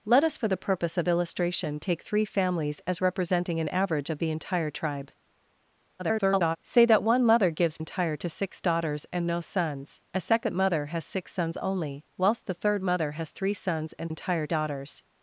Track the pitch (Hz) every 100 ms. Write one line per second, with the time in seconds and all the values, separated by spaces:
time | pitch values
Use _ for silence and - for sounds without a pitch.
0 | - 254 320 - 208 190 - 185 165 -
1 | 165 170 175 - 175 175 156 147 - 170
2 | - 208 214 - 185 175 147 147 - 180
3 | 185 185 175 175 175 165 160 180 196 151
4 | 143 147 160 160 - 180 156 - 160 143
5 | 139 _ _ _ _ _ _ _ _ _
6 | 175 220 196 190 165 165 - 240 233 226
7 | 208 247 240 226 190 156 170 - 156 -
8 | 170 151 170 - 196 - 185 165 165 147
9 | - 175 170 170 170 196 165 139 143 -
10 | _ 190 - 233 - 180 190 165 147 165
11 | - 190 - - 165 - 190 196 151 139
12 | _ - 190 233 - 175 208 208 185 180
13 | 151 147 160 - 196 208 - 160 156 -
14 | 165 160 - 170 151 160 151 139 143 -
15 | _ _